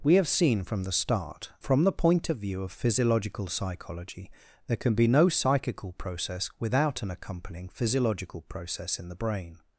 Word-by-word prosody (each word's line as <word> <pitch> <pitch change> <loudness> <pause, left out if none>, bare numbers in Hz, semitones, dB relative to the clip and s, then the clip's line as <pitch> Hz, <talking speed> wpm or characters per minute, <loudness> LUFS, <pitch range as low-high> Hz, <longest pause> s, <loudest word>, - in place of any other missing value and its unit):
We 155 +5 +6
have 190 -3 +3
seen 125 - +4
from 95 0 -5
the 95 - -7
start - - 0
from 135 +3 +2
the 195 - +4
point 170 -2 +1
of 150 - -4
view 95 -2 -6
of 95 - -8
physiological 115 -4 0
psychology, 90 +1 -5 0.3
there 120 - -2
can 115 +1 -1
be 115 +1 +4
no 150 +9 +5
psychical 130 - +2
process 90 0 -4
without 130 +2 0
an 100 - -5
accompanying 90 0 -12
physiological 115 -2 -1
process 85 0 -4
in 85 - -13
the 90 - -12
brain. 95 -5 -6
105 Hz, 170 wpm, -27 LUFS, 90-130 Hz, 0.3 s, We